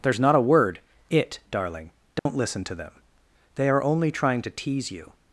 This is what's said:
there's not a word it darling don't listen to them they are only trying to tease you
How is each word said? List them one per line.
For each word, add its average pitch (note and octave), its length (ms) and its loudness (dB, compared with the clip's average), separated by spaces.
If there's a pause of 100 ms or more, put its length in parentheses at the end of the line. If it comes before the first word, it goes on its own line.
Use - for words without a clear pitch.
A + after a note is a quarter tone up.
there's A#2+ 160 2
not C#3 140 4
a C#3+ 80 6
word A#2+ 380 4 (320)
it - 260 0 (140)
darling E2 400 -6 (240)
don't - 200 -4
listen A2+ 280 -2
to F#2 120 -8
them E2 280 -14 (540)
they C3+ 120 0
are C3+ 140 2
only D#3 300 0
trying B2 300 0
to G#2+ 80 -8
tease C3+ 420 -6
you D#2+ 180 -14 (220)